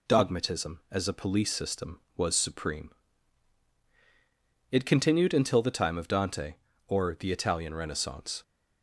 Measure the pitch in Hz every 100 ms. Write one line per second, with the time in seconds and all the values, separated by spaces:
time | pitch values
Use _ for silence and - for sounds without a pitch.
0 | - 113 92 90 - 85 80 82 _ 95
1 | 92 90 98 101 104 - - - - -
2 | _ - 85 - - - - 76 76 _
3 | _ _ _ _ _ _ _ _ _ _
4 | _ _ _ _ _ _ _ 131 - 151
5 | 160 160 180 151 135 120 120 - 85 85
6 | 85 98 98 - 73 - _ _ _ 98
7 | 90 85 95 90 107 85 80 80 80 73
8 | - - - - _ _ _ _